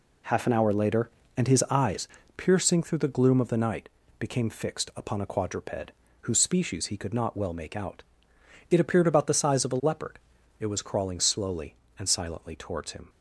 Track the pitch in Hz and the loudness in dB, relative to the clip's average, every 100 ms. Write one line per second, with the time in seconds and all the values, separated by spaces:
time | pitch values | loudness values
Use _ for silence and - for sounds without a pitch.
0 | _ _ - 117 - 113 110 104 104 113 | _ _ -2 0 2 2 4 4 2 2
1 | 117 _ _ - 117 131 - 139 127 - | -2 _ _ -2 4 4 4 2 2 -2
2 | - - _ - - 185 - 170 - 160 | -10 -16 _ -4 2 4 4 0 0 -2
3 | 143 131 127 127 113 113 113 101 - _ | 0 4 6 6 2 0 0 -4 -10 _
4 | _ _ - 131 113 - 101 - - - | _ _ -4 -2 -4 -4 -8 -6 -10 -8
5 | - 104 98 - 90 92 - - - _ | -6 -4 -2 -2 -4 -6 -8 -10 -12 _
6 | _ _ - 110 - 180 175 87 - 104 | _ _ -2 2 2 2 0 -6 -6 -6
7 | 104 113 113 101 98 82 80 104 95 - | -4 -2 -2 -2 -6 -6 -8 -8 -8 -10
8 | - _ _ _ - - _ 170 165 180 | -20 _ _ _ -20 -20 _ 2 4 4
9 | 170 151 - 147 147 135 127 127 143 156 | 4 2 2 0 2 2 0 0 0 -2
10 | - - _ _ _ _ 107 101 - 107 | -10 -14 _ _ _ _ -4 -4 -2 -2
11 | 95 90 - - 95 85 73 _ _ - | -2 0 -2 0 -4 -4 -8 _ _ -10
12 | - - 85 80 - 78 - 82 - - | -2 -2 -2 -8 -12 -14 -8 -8 -8 -14
13 | - _ | -18 _